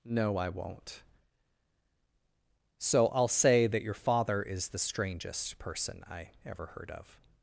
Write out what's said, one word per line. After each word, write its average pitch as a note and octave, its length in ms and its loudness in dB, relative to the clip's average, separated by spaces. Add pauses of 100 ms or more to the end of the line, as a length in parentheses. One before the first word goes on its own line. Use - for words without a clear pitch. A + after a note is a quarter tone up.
"No, A2 340 2
I F2+ 120 0
won't. F2+ 540 -10 (1700)
So - 320 4
I'll B2+ 180 4
say A#2+ 400 6
that G#2+ 160 0
your G#2+ 100 -4
father A2 480 0
is F#2+ 280 -6
the - 100 -8
strangest - 800 -6
person E2+ 480 -8
I E2+ 240 -12 (140)
ever - 220 -10
heard - 240 -12
of. - 280 -16 (240)